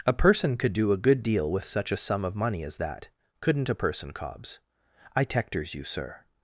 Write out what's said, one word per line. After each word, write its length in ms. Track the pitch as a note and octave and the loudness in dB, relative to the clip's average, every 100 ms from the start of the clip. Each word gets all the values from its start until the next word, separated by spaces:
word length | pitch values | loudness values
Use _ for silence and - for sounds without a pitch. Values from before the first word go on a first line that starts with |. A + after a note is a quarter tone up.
A 80 | - | 0
person 440 | B2 F3+ G#3 D3 A#2+ | 4 6 6 2 0
could 160 | A#2+ | 0
do 200 | G2+ G#2+ | 2 2
a 60 | G2 | 4
good 240 | B2 C3+ | 4 4
deal 280 | A2+ G#2+ D2+ | 4 2 2
with 160 | F#2+ - | -2 -2
such 260 | G#2 - | -4 -2
a 60 | G2 | -4
sum 260 | - G2+ | -2 -2
of 100 | F#2 | -2
money 300 | G2+ A#2 F#2 | -2 -2 -2
as 140 | D2 - | -6 -4
that, 320 | E2 G#1+ - _ _ _ | -6 -6 -14 _ _ _
couldn't 260 | - D3 B2 | 0 0 0
a 80 | A#2+ | 0
person, 380 | F2 - C#2+ | 0 -2 -8
Cobbs?'' 440 | - C#2+ B1+ - - _ _ _ _ - - | -8 -10 -10 -14 -16 _ _ _ _ -4 -2
I 100 | C#3 | 0
tectors 480 | B2 - F2 D2+ | -2 -2 -6 -6
you, 100 | C#2+ | -8
sir 400 | C#2 - C2 - _ _ | -8 -6 -8 -12 _ _